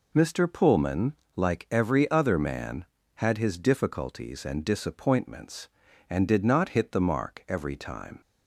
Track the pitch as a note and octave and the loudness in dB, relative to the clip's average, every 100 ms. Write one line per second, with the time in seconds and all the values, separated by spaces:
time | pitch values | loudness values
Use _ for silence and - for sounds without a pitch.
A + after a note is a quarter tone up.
0 | _ D3+ D#3+ - F3 - E3+ F#2+ C#2+ C#2+ | _ 2 2 2 -2 4 4 6 2 0
1 | B2 - _ - F2+ F2 - A2+ A2+ C3+ | -4 -6 _ -2 -2 -2 -2 -2 2 2
2 | C#3+ D#3+ C#3 E2+ D2 B1+ A1+ C2 - _ | 2 2 2 2 0 -4 -8 -10 -12 _
3 | _ - A2+ A2 A2 F2 B2+ C3+ G2 - | _ -2 -2 0 -2 0 0 2 -2 -4
4 | C2 - A#1 C2+ C#2+ D2 D#2 G#2 E2+ - | -8 -10 -12 -10 -6 -4 -2 -2 -4 -4
5 | - B2+ - - - - - _ _ _ | 0 0 -2 -16 -16 -18 -18 _ _ _
6 | _ F2 F#2+ G#2+ G#2+ C#3+ F#3+ A#2 - F#2+ | _ 0 4 4 4 2 2 -2 0 0
7 | F2+ C#2+ G1+ - - F#2 C#2+ C#2 - A#1 | 0 0 -6 -14 -8 -6 -6 -8 -12 -14
8 | G1+ - _ _ | -14 -18 _ _